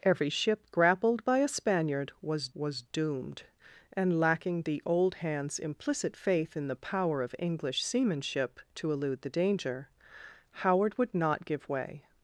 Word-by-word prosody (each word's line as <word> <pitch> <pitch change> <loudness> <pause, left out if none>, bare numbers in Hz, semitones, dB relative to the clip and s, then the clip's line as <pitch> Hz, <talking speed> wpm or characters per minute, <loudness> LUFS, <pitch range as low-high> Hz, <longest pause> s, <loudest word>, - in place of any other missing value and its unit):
Every 175 -6 +4
ship 215 +7 0
grappled 185 +7 +5
by 255 +1 +4
a 280 - +4
Spaniard 160 - 0
was 150 -4 -3
was 145 -4 -4
doomed; 135 - -4 0.5
and 185 -3 +2
lacking 165 +1 +2
the 155 -3 -3
old 180 +2 +3
hands' 150 -3 -3
implicit 165 - -3
faith 165 -5 0
in 145 -2 -3
the 130 -2 -4
power 170 -4 -1
of 120 - -6
English 165 -6 -1
seamanship 150 - 0 0.2
to 160 - -3
elude 140 -3 -2
the 140 - -5
danger, 150 -7 -1 0.6
Howard 195 +4 +2
would 245 -5 +1
not 160 -4 +1
give 150 -3 -5
way. 145 +2 -5
160 Hz, 150 wpm, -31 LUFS, 145-185 Hz, 0.6 s, grappled